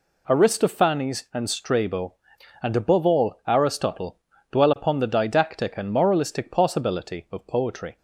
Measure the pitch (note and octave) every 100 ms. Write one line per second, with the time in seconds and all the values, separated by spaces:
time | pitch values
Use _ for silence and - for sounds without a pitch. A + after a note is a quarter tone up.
0 | _ _ - C3+ A3 - G#3+ - E3+ D3
1 | C3+ B2+ - B2 A#2 - - B2 G#2 F#2
2 | F2+ _ _ _ - - A#2+ A#2 - F#3
3 | E3+ E3 A2 - - B2 C#3+ - A2 -
4 | F2+ _ _ _ _ C3+ D3 - - D3
5 | A#2+ A2+ A2 D3+ D#3 - G#2 - G2+ A2+
6 | F#3+ F#3 C#3+ - - - F3 D#3 A#2+ F2+
7 | - F2 - - - - B2+ - E2+ -